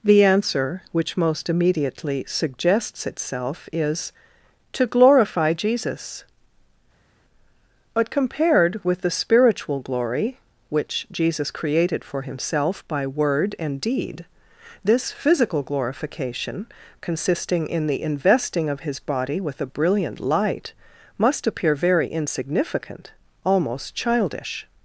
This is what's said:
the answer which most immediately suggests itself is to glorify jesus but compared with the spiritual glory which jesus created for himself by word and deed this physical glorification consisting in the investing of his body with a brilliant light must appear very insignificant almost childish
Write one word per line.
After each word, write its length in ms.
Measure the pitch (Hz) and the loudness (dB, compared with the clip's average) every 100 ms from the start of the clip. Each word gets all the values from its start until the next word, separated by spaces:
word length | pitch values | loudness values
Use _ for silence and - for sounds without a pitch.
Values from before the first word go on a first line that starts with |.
the 200 | 202 208 | 6 6
answer 580 | 196 190 - 143 131 180 - | 8 4 2 -2 -2 -6 -4
which 240 | 165 160 | -2 -2
most 320 | - 165 156 - | 0 0 0 0
immediately 760 | 170 175 175 139 - 151 139 - | 2 2 2 -2 -2 -4 -4 -4
suggests 760 | - 151 131 170 208 - - | -4 -4 0 2 2 0 -8
itself 640 | 131 - - 127 127 165 - | -8 -8 -8 -4 -4 -6 -8
is 400 | 165 151 165 - _ _ _ _ _ _ | -4 -2 -2 -8 _ _ _ _ _ _
to 140 | - 247 | -4 0
glorify 680 | 240 254 285 202 - 156 | 6 8 8 4 2 0
jesus 720 | 165 214 233 143 - - - - _ _ _ _ _ _ _ _ _ _ _ _ _ _ _ _ | 0 -2 -2 -4 -8 -12 -16 -18 _ _ _ _ _ _ _ _ _ _ _ _ _ _ _ _
but 160 | 226 226 | -2 0
compared 720 | 285 262 - 330 240 170 180 | 0 -2 0 4 4 4 0
with 200 | 180 180 | -2 0
the 100 | 180 | -2
spiritual 680 | - - 226 254 - - 139 | -4 2 6 6 2 -4 -6
glory 640 | 131 123 117 127 220 254 _ _ _ | -2 -2 0 -2 -2 -6 _ _ _
which 360 | 147 143 - - | -2 -2 -8 -8
jesus 400 | - 165 156 143 | -2 0 0 -6
created 520 | - 156 151 170 147 | -4 0 2 2 -2
for 180 | - 139 | -4 -8
himself 640 | 131 127 - 151 147 202 - | -6 -8 -4 0 -2 -4 -6
by 180 | 147 135 | -4 -4
word 480 | 143 147 139 208 - | 0 0 2 0 -2
and 200 | 156 139 | -6 -4
deed 460 | 220 254 113 - - _ _ _ - - | -2 -2 -4 -8 -14 _ _ _ -20 -4
this 280 | 190 240 - | 2 2 0
physical 500 | - 285 320 247 151 | -2 2 2 2 -2
glorification 1040 | 131 143 123 135 151 - 127 120 - 127 226 - - _ | -2 -2 -2 -4 -10 -6 -6 -6 -8 -8 -10 -16 -20 _
consisting 680 | - 165 - 175 - 175 156 | -6 -2 0 -2 0 -2 0
in 180 | 170 151 | -2 0
the 160 | 139 | -2
investing 680 | 156 143 180 247 - 175 156 | -2 0 4 4 2 -4 -2
of 120 | 143 | -4
his 180 | 160 135 | -6 -6
body 420 | - 131 127 160 | -4 -2 -2 -2
with 220 | 180 - | -4 -6
a 60 | 131 | -6
brilliant 520 | - 165 208 143 - | 0 2 2 0 -4
light 540 | 131 160 208 113 - _ - - - - | 0 0 0 -4 -10 _ -20 -20 -20 0
must 300 | 226 - 226 | 0 2 -4
appear 300 | - 165 143 | 0 0 2
very 320 | 175 180 135 | 2 2 2
insignificant 1040 | 165 147 - 131 160 330 - - - - - _ _ | -2 -4 -6 -2 -2 -2 -4 -8 -16 -18 -20 _ _
almost 520 | 185 196 127 135 - - | 0 2 0 -4 -8 -6
childish 720 | 240 233 190 - - - - _ | -2 0 0 -4 -10 -12 -14 _